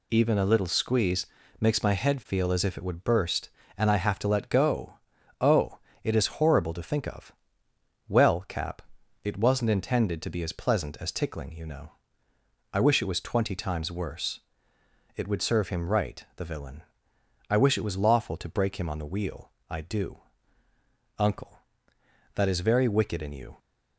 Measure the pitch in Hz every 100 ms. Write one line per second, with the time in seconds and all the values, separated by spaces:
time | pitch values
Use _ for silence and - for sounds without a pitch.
0 | _ 113 117 104 98 110 92 - - 123
1 | 95 90 - _ - - 110 110 104 98
2 | 139 139 - 98 90 92 98 - 92 85
3 | - 117 87 - - _ _ - 107 104
4 | 104 95 101 104 - 127 151 78 - -
5 | _ _ _ _ 131 151 78 - _ _
6 | 117 110 - - 156 135 82 85 - 147
7 | - - - _ _ _ _ _ _ _
8 | - 104 135 90 - - 78 - - -
9 | _ _ 104 101 117 131 113 104 - 123
10 | 104 82 - 87 82 - - 107 76 -
11 | 90 - 143 82 71 82 80 71 71 _
12 | _ _ _ _ _ _ _ 101 127 -
13 | 95 90 - 117 110 95 95 85 80 87
14 | 85 82 - - _ _ _ _ _ _
15 | _ - 95 101 - 113 98 90 85 104
16 | 67 - - - 85 78 69 76 - _
17 | _ _ _ _ _ 104 135 104 101 95
18 | 107 117 - 85 85 104 98 - 85 78
19 | 76 95 101 - - _ _ 80 80 107
20 | 92 - _ _ _ _ _ _ _ _
21 | _ - 104 - - - _ _ _ _
22 | _ _ _ - 98 87 95 120 127 104
23 | 110 82 73 69 55 - _ _ _